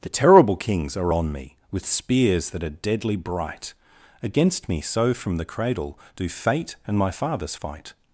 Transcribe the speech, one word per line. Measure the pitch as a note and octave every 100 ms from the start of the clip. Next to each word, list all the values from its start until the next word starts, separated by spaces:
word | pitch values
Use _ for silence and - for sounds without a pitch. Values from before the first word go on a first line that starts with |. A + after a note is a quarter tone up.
"The | -
terrible | - D3 F#3+ A2 F#2
Kings | - F#2+ D2 G2
are | F2
on | E2 D#2+
me, | C#2+ C2 _ _
With | F#2+
spears | - - - B2+ A#2+ F2+ -
that | F2
are | D#2+
deadly | D2+ G#2 A2 A2
bright, | G2+ F2 F2+ D#2 - - - _ _ - _
Against | A#2 C#3+ F3+ - -
me | E2
so | - A2+ A#2+
from | B2 G#2 E2+
the |
cradle | E2 - A#2 B2 D2 C#2+ -
Do | - F2+
fate | - A2+ C#3+ - - -
and | G#2
my | F#2+
fathers | - D3 C3+ D#2
fight." | - D#2 D2+ - - _